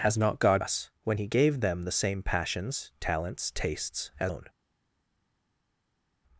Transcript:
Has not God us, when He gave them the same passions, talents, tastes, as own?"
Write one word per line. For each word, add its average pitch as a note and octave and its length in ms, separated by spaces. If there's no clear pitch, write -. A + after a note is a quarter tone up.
Has G#2+ 160
not A2 220
God G2 240
us, - 320
when G#2+ 140
He G2+ 120
gave C#3+ 320
them F2+ 240
the F2+ 80
same G2 320
passions, F#2 760
talents, E2+ 500
tastes, - 680
as F#2 160
own?" F2+ 180